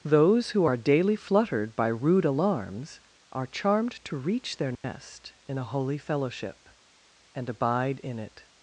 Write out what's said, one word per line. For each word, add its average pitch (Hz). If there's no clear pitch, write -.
Those 160
who 190
are 127
daily 156
fluttered 139
by 113
rude 151
alarms 135
are 131
charmed 214
to 156
reach 180
their 139
nest -
in 135
a 127
holy 135
fellowship, 135
and 127
abide 127
in 117
it. -